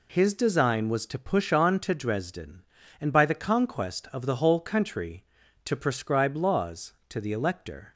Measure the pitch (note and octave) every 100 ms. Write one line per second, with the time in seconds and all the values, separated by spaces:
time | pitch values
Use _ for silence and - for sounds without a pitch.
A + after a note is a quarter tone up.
0 | _ F3+ G3 G3+ A#3 E3+ B2+ A2 A2 A2+
1 | - - - G3 - D#3 E3+ F#3+ - D#3+
2 | B2+ G#2 F2 F2 D2+ E2+ _ _ - -
3 | D3 D3 D3 D#3+ - A#3 A#3+ - F#2+ -
4 | - C3+ B2 B2 D#3+ E3 E3 A3 G3 -
5 | E2+ E2+ _ _ _ _ - C3 D3 B2+
6 | - C3+ C#3 D3 F#3 D#3 F2 E2+ - _
7 | _ A#2 G#2 G#2+ D3+ F#3 - C#2 -